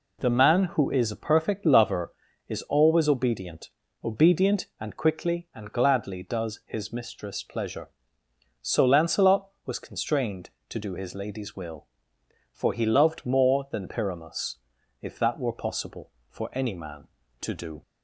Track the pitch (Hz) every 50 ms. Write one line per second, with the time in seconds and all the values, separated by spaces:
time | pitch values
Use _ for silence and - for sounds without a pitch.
0 | _ _ _ _ - 123 120 123 131 147 170 190 196 170 - - 139 - - 131
1 | 120 104 104 - - - 151 160 - - 196 - - 165 135 117 107 - 95 90
2 | 85 - _ _ _ _ _ _ _ _ 113 98 - - - 147 156 160 160 170
3 | 151 151 143 120 131 123 113 101 95 87 82 82 - - _ _ _ _ _ _
4 | - 120 110 - 151 175 170 165 190 196 208 190 - _ _ _ 110 107 - -
5 | - 160 156 - - 170 170 170 170 _ _ 120 107 98 - 120 127 139 135 123
6 | - 101 95 90 90 _ 120 113 113 113 107 - _ _ - 110 104 - - 120
7 | 117 - - - - 101 - - - - - 117 104 92 - 92 80 _ _ _
8 | _ _ _ _ _ _ _ _ _ _ _ _ - - - - 135 127 131 147
9 | 165 165 - - 196 185 190 196 - _ _ _ _ - - - - - 113 -
10 | - - 151 143 127 110 98 92 90 - _ _ _ _ - 113 101 101 92 90
11 | 95 90 - 98 101 107 101 107 104 - - 98 90 85 80 73 _ _ _ _
12 | _ _ _ _ _ _ _ _ _ _ _ _ - 113 101 117 113 110 113 135
13 | 151 165 156 - - 127 131 135 131 127 131 139 139 _ - 107 95 - - -
14 | 107 98 90 85 80 80 - - - - - _ _ _ _ _ _ _ _ _
15 | - 95 - - 117 117 123 165 127 120 113 - - 113 - - - - - 90
16 | 82 _ _ _ _ _ _ - 113 - - 131 135 120 95 87 80 76 73 71
17 | 71 _ _ _ _ _ _ _ - - 101 85 85 82 78 73 _ _ _ _